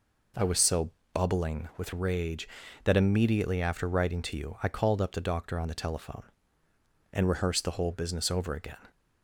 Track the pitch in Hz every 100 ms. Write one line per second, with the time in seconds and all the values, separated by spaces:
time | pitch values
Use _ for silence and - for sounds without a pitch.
0 | _ _ _ - 92 87 - 87 85 _
1 | _ - 90 92 82 78 80 - 90 87
2 | 92 90 85 82 - - - - - 95
3 | 98 104 113 110 90 90 85 85 90 90
4 | 90 87 - 76 73 85 101 - 110 101
5 | 95 - 87 85 - 85 82 80 82 80
6 | - - - _ _ _ _ _ _ _
7 | _ 104 92 87 92 85 - - 87 85
8 | 87 87 - 92 90 73 - - - _
9 | _ _